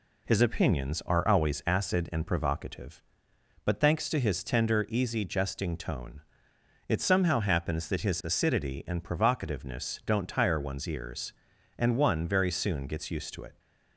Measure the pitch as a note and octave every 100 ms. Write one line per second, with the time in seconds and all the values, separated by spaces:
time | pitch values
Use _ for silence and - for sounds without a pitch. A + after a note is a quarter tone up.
0 | _ _ - G#2+ A#2 - E3 D2+ C2+ D2+
1 | - F2 - G2 D#2 D2 - F#2 - F2+
2 | E2+ E2 D#2+ F2 D2 D2 - - C2 -
3 | _ _ _ _ _ _ - G#2 D3+ D#3
4 | - D3+ A#2 F2+ - A#2 A2 A2 G#2 A#2+
5 | B2 A#2 G2 F#2+ F#2+ - F2+ E2 - C#2
6 | A#1 B1+ _ _ _ _ _ _ - A2+
7 | - F#3 F3+ C3 G2+ E2+ - E2 - F#2
8 | G2+ F2 E2 - E3 B2 C#2 C2+ - F2
9 | - E2 A2+ B2+ D#2 C2+ C#2 B1 - -
10 | - G#2+ F2 - A2 D#2 C#2 C#2 E2+ D2
11 | A#1 A1+ - _ _ _ _ - A#2+ A#2+
12 | C#3 D#2+ E2 G2 F#2 - G2+ D2+ C#2 D2+
13 | - D#2 - - A1+ _ _ _ _